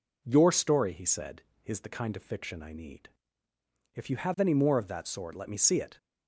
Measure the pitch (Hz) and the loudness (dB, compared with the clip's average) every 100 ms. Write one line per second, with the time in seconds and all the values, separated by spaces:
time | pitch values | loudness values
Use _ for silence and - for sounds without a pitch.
0 | _ _ 123 139 175 - - 147 101 82 | _ _ 2 6 6 4 2 2 2 -2
1 | 90 - 69 - _ _ - 104 - - | -4 -4 -6 -12 _ _ -8 -8 -8 -6
2 | 117 101 _ 104 - 85 78 80 80 69 | -6 -6 _ -8 -8 -10 -12 -12 -14 -16
3 | - _ _ _ _ _ _ _ _ - | -20 _ _ _ _ _ _ _ _ -14
4 | - 127 180 185 196 143 143 131 95 87 | -6 -4 -2 2 4 6 6 4 0 -8
5 | - - 87 87 95 101 - 170 - - | -8 -8 -10 -10 -10 0 2 2 -4 -14
6 | _ _ | _ _